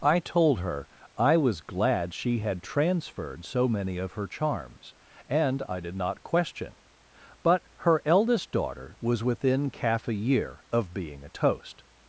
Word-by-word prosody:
I 150 Hz, +5 st, +6 dB
told 160 Hz, -, +3 dB
her, 80 Hz, -6 st, -4 dB, 0.3 s
"I 145 Hz, +9 st, +5 dB
was 125 Hz, -, +2 dB
glad 85 Hz, +2 st, 0 dB
she 120 Hz, +7 st, -1 dB
had 100 Hz, -5 st, -3 dB
transferred 150 Hz, -, -2 dB
so 125 Hz, +8 st, +1 dB
many 95 Hz, -5 st, -2 dB
of 95 Hz, 0 st, -5 dB
her 105 Hz, -2 st, -4 dB
charms, 145 Hz, -, -5 dB, 0.3 s
and 135 Hz, -2 st, +1 dB
I 90 Hz, -1 st, -5 dB
did 85 Hz, +1 st, -8 dB
not 95 Hz, -1 st, -3 dB
question 170 Hz, -2 st, -1 dB, 0.7 s
but 175 Hz, +1 st, +4 dB, 0.2 s
her 165 Hz, -3 st, +5 dB
eldest 205 Hz, +6 st, +4 dB
daughter 65 Hz, +1 st, -4 dB
was 120 Hz, -1 st, +1 dB
within 130 Hz, +3 st, +1 dB
calf 115 Hz, -2 st, -1 dB
a 115 Hz, -, 0 dB
year 120 Hz, +6 st, 0 dB
of 110 Hz, -7 st, 0 dB
being 75 Hz, -7 st, -7 dB
a 70 Hz, -, -15 dB
Toast." -, -, -1 dB
120 Hz, 160 wpm, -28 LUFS, 90-150 Hz, 0.7 s, I